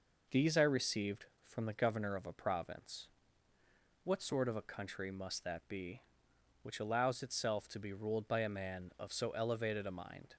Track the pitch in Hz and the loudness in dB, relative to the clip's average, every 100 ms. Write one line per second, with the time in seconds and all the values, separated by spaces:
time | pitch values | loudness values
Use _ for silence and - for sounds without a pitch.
0 | _ _ _ 131 156 156 151 131 - 110 | _ _ _ 4 6 6 6 6 2 0
1 | 101 101 - _ - - 110 107 117 110 | 0 -2 -10 _ -8 -4 -2 2 2 2
2 | 101 98 90 - 104 90 82 80 - - | -2 -2 -6 -4 0 0 -2 -10 -10 -12
3 | - _ _ _ _ _ _ _ _ _ | -12 _ _ _ _ _ _ _ _ _
4 | 170 190 - 139 123 110 - - 98 - | -2 -2 0 0 2 0 -4 -8 -8 -6
5 | 95 95 95 - 90 85 _ 98 90 117 | -6 -4 -4 -4 -4 -6 _ -6 -6 -8
6 | - _ _ _ _ _ - - 107 117 | -16 _ _ _ _ _ -10 -4 0 4
7 | 127 123 120 - 113 107 - 107 101 98 | 4 2 -4 0 2 0 -2 -8 -6 -4
8 | 107 110 104 113 110 98 95 92 90 - | 0 0 2 0 2 0 -4 -6 -10 -10
9 | 101 - 117 - 113 113 110 107 101 90 | -6 -2 -2 0 0 2 0 0 -2 -6
10 | 87 - - | -8 -12 -14